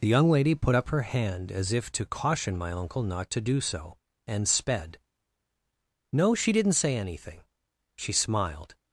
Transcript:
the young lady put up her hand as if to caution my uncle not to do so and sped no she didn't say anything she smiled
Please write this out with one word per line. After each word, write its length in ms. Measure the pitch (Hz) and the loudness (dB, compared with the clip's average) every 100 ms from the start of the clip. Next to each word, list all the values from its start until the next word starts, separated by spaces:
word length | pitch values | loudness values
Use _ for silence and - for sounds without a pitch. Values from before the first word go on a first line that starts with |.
the 60 | 107 | 4
young 240 | 123 165 | 4 6
lady 240 | 151 143 | 6 4
put 200 | 156 - | 2 2
up 160 | 127 - | 2 2
her 140 | 151 | -2
hand 480 | 120 123 107 92 92 | -2 -2 -2 -4 -6
as 220 | 95 95 | -4 0
if 180 | 117 - | -2 -2
to 140 | - | -6
caution 520 | 107 - 143 160 - 92 | -6 -2 0 0 -2 -2
my 140 | 87 | -2
uncle 320 | 87 90 131 | -4 -4 -4
not 260 | 107 90 92 | -2 -4 -4
to 120 | 123 | -4
do 180 | 110 139 | 0 0
so 380 | - 85 82 - _ _ - | -2 -6 -10 -18 _ _ -6
and 180 | 104 101 | -2 0
sped 500 | - - 113 80 - _ _ _ _ _ _ _ _ _ _ _ | 0 0 -4 -4 -16 _ _ _ _ _ _ _ _ _ _ _
no 220 | 135 196 | 2 2
she 180 | 233 - | 2 2
didn't 200 | 220 202 | 4 4
say 240 | 180 151 123 | 2 0 -2
anything 440 | 95 80 - 82 _ _ _ _ _ - | -4 -8 -12 -16 _ _ _ _ _ -10
she 160 | - | -4
smiled 640 | 101 - 107 90 76 - - _ | -2 0 0 0 -4 -16 -20 _